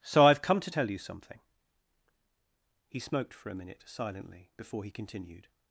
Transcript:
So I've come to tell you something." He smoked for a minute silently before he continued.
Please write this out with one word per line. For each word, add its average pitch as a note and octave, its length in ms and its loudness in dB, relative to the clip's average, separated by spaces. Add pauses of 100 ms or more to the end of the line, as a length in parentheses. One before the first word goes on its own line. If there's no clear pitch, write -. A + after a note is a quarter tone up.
So - 240 8
I've C#3+ 160 10
come F#3+ 180 2
to F3 120 -8
tell C3 240 -2
you F#2+ 80 -6
something." - 420 -16 (1500)
He C3 120 -10
smoked C3 340 -4
for - 160 -14
a F#2+ 60 -8
minute F#2 320 -12
silently F#2 680 -12
before A2 260 -10
he G2+ 80 -12
continued. F2+ 580 -12 (220)